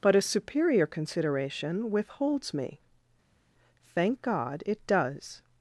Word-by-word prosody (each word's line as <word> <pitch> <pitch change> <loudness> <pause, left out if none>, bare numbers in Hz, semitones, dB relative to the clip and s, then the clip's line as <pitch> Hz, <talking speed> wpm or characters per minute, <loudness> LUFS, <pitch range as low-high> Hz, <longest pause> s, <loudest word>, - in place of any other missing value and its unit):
But 200 -1 +7
a 200 - +8
superior 230 - +3
consideration 155 +5 -2
withholds 280 +7 -1
me; - - -6 1.1
thank 200 +9 +2
God, 145 - -2
it 210 +1 -3
does! 170 -9 0
200 Hz, 105 wpm, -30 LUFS, 155-230 Hz, 1.1 s, a